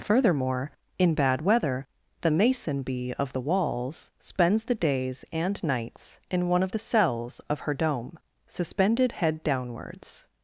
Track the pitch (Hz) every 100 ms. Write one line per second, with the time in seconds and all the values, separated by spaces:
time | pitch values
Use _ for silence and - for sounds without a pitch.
0 | - 226 254 147 127 127 139 _ _ -
1 | 180 151 135 131 156 233 147 131 135 _
2 | _ _ 165 156 233 254 - 139 135 127
3 | 123 - 135 131 127 190 147 120 127 160
4 | - _ - - 175 220 - 233 156 135
5 | 127 127 - 160 175 196 160 123 117 -
6 | - - _ 180 175 175 185 208 - 226
7 | 165 117 120 - - 147 - 143 160 135
8 | 123 - _ _ _ - - - 196 226
9 | 254 - 165 156 - 131 123 117 - -
10 | - - - _